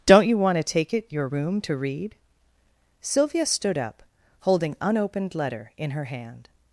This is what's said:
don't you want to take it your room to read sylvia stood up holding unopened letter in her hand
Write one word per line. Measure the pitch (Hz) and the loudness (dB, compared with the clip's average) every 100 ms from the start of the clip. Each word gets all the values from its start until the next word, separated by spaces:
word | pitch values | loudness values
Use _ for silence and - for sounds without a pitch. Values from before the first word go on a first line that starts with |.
don't | - 190 208 | 10 8 8
you | 220 | 2
want | 190 170 | 2 0
to | |
take | 151 165 156 | 0 -2 0
it | 226 - | -4 -4
your | 151 | -4
room | 131 143 151 202 | -4 -4 -2 -4
to | - 135 | -4 -4
read | 139 143 202 _ _ _ _ _ _ _ _ _ | -4 -6 -10 _ _ _ _ _ _ _ _ _
sylvia | - 269 294 330 | -2 0 0 0
stood | 302 - 202 156 | -2 -2 -2 -2
up | 113 - _ _ _ _ | -6 -10 _ _ _ _
holding | 190 185 160 147 | 0 0 0 -4
unopened | 190 220 202 202 190 | -2 0 -2 -4 -6
letter | 160 139 117 107 - | -4 -4 -6 -12 -8
in | 151 | -6
her | 143 | -6
hand | 131 127 117 120 120 _ _ | -8 -10 -12 -18 -20 _ _